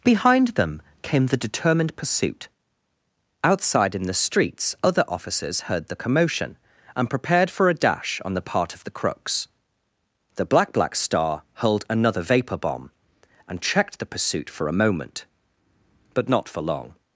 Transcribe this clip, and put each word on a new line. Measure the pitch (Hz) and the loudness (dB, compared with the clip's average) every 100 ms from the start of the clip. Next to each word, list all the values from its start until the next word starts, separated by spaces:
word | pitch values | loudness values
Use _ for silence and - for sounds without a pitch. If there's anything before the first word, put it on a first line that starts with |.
Behind | 254 214 247 254 247 | 4 6 6 6 4
them | - 82 78 - _ | 2 0 -4 -14 _
came | - 139 131 | 0 2 2
the | 123 | 0
determined | 110 - 165 165 160 | -2 0 2 2 0
pursuit. | - 151 - - - - _ _ _ _ _ _ _ _ _ | -4 -6 -2 -4 -6 -18 _ _ _ _ _ _ _ _ _
Outside | 151 190 - 127 98 | 2 2 2 2 2
in | 92 | 0
the | 90 | -2
streets | 92 - 214 110 - - - | -2 0 0 0 -2 -8 0
other | 185 175 - | 0 2 -2
officers | 87 - - 76 - - | -4 -6 -6 -4 -6 -2
heard | 90 78 | -4 -4
the | |
commotion, | 87 117 147 170 - - 71 _ _ - | -8 -2 0 0 -2 -6 -10 _ _ -10
and | - 123 | -4 -2
prepared | 131 - 175 185 | -2 0 2 2
for | - 185 | 2 2
a | |
dash | 165 123 78 - - | 4 0 0 -6 -8
on | 95 | -4
the | 92 | -4
part | - 98 85 | -2 -2 -2
of | - | -6
the | - | -14
crooks. | - 101 - - - - _ _ _ _ _ _ _ _ | -4 -4 -4 -6 -6 -8 _ _ _ _ _ _ _ _
The | - | -6
Black | 90 87 202 | 2 4 4
Black | 113 80 | 0 0
Star | - - 87 80 76 _ | -2 -2 0 0 -4 _
hurled | - 113 104 - | -2 0 0 0
another | 113 117 95 | 2 2 0
vapor | 85 127 123 87 | 0 0 0 -4
bomb, | 80 64 62 _ _ _ _ _ - | -4 -6 -12 _ _ _ _ _ -12
and | 92 | -6
checked | - 196 202 - | -2 0 -2 -6
the | |
pursuit | 104 - - 80 - | -10 -4 -4 -4 -6
for | - 76 | -4 -2
a | |
moment, | 87 110 85 62 - - _ _ _ _ _ _ _ _ | 2 2 2 -4 -14 -18 _ _ _ _ _ _ _ _
but | - 127 | -4 0
not | 120 - | 0 0
for | - | -6
long. | 80 71 60 - _ | -4 -4 -8 -20 _